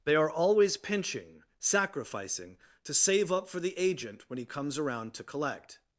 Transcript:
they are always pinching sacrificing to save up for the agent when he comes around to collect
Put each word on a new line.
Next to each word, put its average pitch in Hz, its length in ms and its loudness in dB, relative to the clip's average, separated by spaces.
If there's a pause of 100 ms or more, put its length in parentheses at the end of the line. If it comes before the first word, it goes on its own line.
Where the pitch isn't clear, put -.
they 147 120 2
are 156 140 4
always 185 480 4
pinching 101 680 -6 (160)
sacrificing 104 960 -2 (260)
to 147 100 -8
save 196 380 4
up 185 160 -2
for 175 120 -8
the 185 180 -4
agent 127 520 -2
when 127 80 -8
he 123 80 -8
comes 143 320 -6
around 117 380 -4
to - 80 -12
collect 143 560 -6 (200)